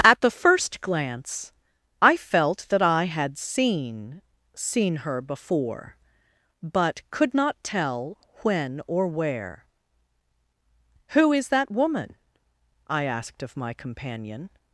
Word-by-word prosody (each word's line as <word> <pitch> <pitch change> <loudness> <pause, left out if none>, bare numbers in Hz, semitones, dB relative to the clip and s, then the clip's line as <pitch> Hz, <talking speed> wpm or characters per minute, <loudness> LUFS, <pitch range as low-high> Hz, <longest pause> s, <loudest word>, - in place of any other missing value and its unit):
At 230 +3 +10
the 245 - +5
first 360 +7 +4
glance 140 -9 -4 0.5
I - - +10
felt 175 - +1
that 195 -1 +3
I 165 -1 +4
had 145 -5 -3
seen 145 - -2 0.3
seen 195 -9 0
her 135 -3 -5
before, 140 - -5 0.7
but 165 0 0
could 300 -3 +1
not 280 +1 +2
tell 155 - -4 0.2
when 150 - -1
or 185 +3 0
where. 145 - -5 1.5
"Who 310 -1 +7
is 275 -3 0
that 270 -3 +2
woman?" 280 +5 -1 0.7
I 150 -1 0
asked 115 -2 -6
of 135 - -10
my 120 -4 -6
companion. 120 - -11
160 Hz, 120 wpm, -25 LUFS, 130-215 Hz, 1.5 s, At